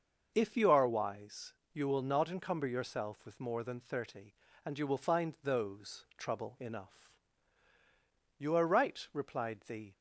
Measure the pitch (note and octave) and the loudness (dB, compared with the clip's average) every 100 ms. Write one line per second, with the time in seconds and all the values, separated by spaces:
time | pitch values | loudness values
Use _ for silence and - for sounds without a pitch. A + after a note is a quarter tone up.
0 | _ _ _ A3 A3 A#3+ G#3 C#3+ B2+ A2+ | _ _ _ 0 0 4 6 8 6 2
1 | G#2 G2+ G#2 - - _ _ D3+ C#3 C#3 | -2 -6 -16 -16 -16 _ _ -4 0 0
2 | C3+ C#3 D#3+ F3+ - E3 C#3 B2 B2 C3 | 2 2 2 -2 -4 -2 0 -2 -4 -4
3 | G#2+ G#2 - - B2 A#2 A#2 B2 - C3+ | -6 -8 -18 -10 -4 -4 -4 -8 -6 -6
4 | A2 G2+ G#2 _ _ - D#3+ C#3+ C#3+ C3+ | -6 -12 -20 _ _ -12 -10 -4 -2 0
5 | - E3+ E3 - C3+ B2+ G2+ G2+ G2+ - | 2 2 0 -6 -2 0 0 -8 -14 -18
6 | _ - - A2+ A2 B2 A#2+ A2 F#2+ - | _ -10 -6 -4 -6 -10 -10 -10 -12 -20
7 | - _ _ _ _ _ _ _ _ _ | -20 _ _ _ _ _ _ _ _ _
8 | _ _ _ _ C#3+ E3 E3 G3+ C#4+ - | _ _ _ _ 2 2 6 4 4 -2
9 | - D3 C3+ C#3 A#2 G#2+ - A2+ G#2 _ | -8 -6 -4 -4 -4 -6 -8 -10 -10 _